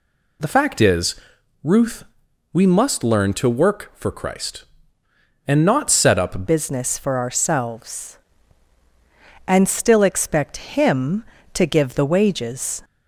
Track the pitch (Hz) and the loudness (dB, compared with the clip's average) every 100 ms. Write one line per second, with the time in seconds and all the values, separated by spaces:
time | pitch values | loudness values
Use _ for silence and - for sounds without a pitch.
0 | _ _ _ _ 156 262 294 - 104 87 | _ _ _ _ -2 0 0 2 2 2
1 | 85 - - _ _ _ 139 214 226 - | -2 -8 -20 _ _ _ 2 2 2 -4
2 | - _ _ _ _ 170 190 180 277 - | -18 _ _ _ _ 2 4 4 2 -2
3 | 120 110 98 98 127 120 185 202 - _ | 0 2 0 0 -2 2 0 0 -14 _
4 | 101 - 67 - - - _ _ _ _ | -8 -6 -12 -10 -12 -12 _ _ _ _
5 | _ _ _ _ - 147 170 269 294 - | _ _ _ _ 0 2 4 2 0 2
6 | 135 95 90 95 92 160 - 135 127 - | 4 2 0 -4 -2 -2 -2 -6 -6 -6
7 | 139 127 123 - - 151 117 113 - - | -4 -4 -4 -4 -2 -2 -2 -10 -14 -14
8 | - - _ _ _ _ _ _ _ _ | -16 -20 _ _ _ _ _ _ _ _
9 | _ _ - - - 185 196 - - 220 | _ _ -20 -16 0 2 2 0 2 4
10 | 196 - - 156 139 - - - 294 135 | 4 0 -2 -2 -4 -10 -8 0 2 2
11 | 131 202 - _ _ - 170 160 135 - | -2 -4 -6 _ _ -2 2 2 0 -2
12 | 143 180 214 165 117 127 - - - _ | 0 2 2 0 -8 -8 -10 -10 -14 _